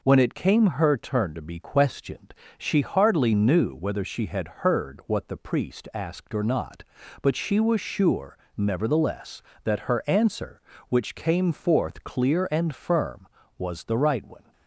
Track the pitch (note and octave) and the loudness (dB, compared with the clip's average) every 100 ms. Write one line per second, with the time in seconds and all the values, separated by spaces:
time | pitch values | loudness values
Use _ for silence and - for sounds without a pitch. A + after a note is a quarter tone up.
0 | - C3+ B2 - F#3 A3 G#3+ B2+ D#3 C#3+ | 6 6 4 2 2 4 4 4 2 2
1 | - C3 F#2 D#2 D#2 E2+ - C#3 C#3+ - | 0 -2 -2 -4 -8 -10 0 2 2 0
2 | - D#2 - - - - - D3+ - F#3 | -14 -14 -16 -20 -20 -12 -2 0 0 2
3 | G#3+ F3+ A#2 G#2 G#2+ E3+ G2+ C2+ F#2+ G2+ | 2 4 2 4 4 4 2 -2 -4 -4
4 | F#2 - G2 F#2+ E2 - F#3 C#3 C#2 C#2 | -4 -4 -4 -4 -6 -2 0 0 -4 -12
5 | - G#2+ - F#2 - D#3+ D#2+ - - G#2+ | -4 -4 -2 -12 -4 -4 -4 -10 -10 -8
6 | F2+ - _ G#2+ G#2+ B2+ F#2+ - - - | -8 -10 _ -2 0 -2 -4 -14 -20 -20
7 | - - C#3 C3+ - G3+ A3 A3+ - - | -20 -2 -2 -2 -2 0 2 0 -2 0
8 | F#3+ F#2 C2+ - _ - G#2 F#2 A2 D#3 | 2 2 -6 -18 _ -2 -2 0 0 0
9 | C#3 C#2 - - _ - - G#2 - A#2+ | 0 -4 -14 -18 _ -8 -2 -2 0 -2
10 | - F#3 A3+ - - - _ - - B2 | 2 2 2 -2 -12 -14 _ -20 -2 -2
11 | - - - F3 F#3 - - D3 E2 - | 0 -4 0 2 0 0 0 2 0 -8
12 | - - B2+ E3+ F#3 D#3 E3+ C3 - E3+ | -8 -2 0 0 0 -2 -2 -6 -2 0
13 | D#2+ - F#2 _ _ _ F2+ E2+ - A2+ | 0 -8 -20 _ _ _ -6 -6 -2 0
14 | D3+ B2+ - - _ _ | 2 0 -6 -20 _ _